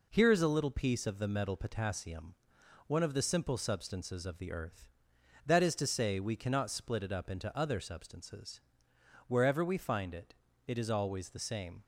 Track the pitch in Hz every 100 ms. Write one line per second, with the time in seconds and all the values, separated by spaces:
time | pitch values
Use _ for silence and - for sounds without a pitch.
0 | _ - 233 208 165 151 147 - 135 120
1 | 110 101 104 104 98 95 110 - 110 -
2 | - 82 82 - _ _ - - - 151
3 | 170 135 - 175 156 123 - 98 - 92
4 | - 92 90 80 90 82 82 - - _
5 | _ _ _ - 139 175 180 - 139 -
6 | 110 95 101 113 127 135 107 - - 113
7 | 95 92 - 92 98 139 156 104 - 82
8 | - 87 - - - - _ _ _ _
9 | _ - - 123 131 143 175 190 - 110
10 | 92 85 - - _ _ - 120 113 107
11 | 98 95 90 - - 110 87 92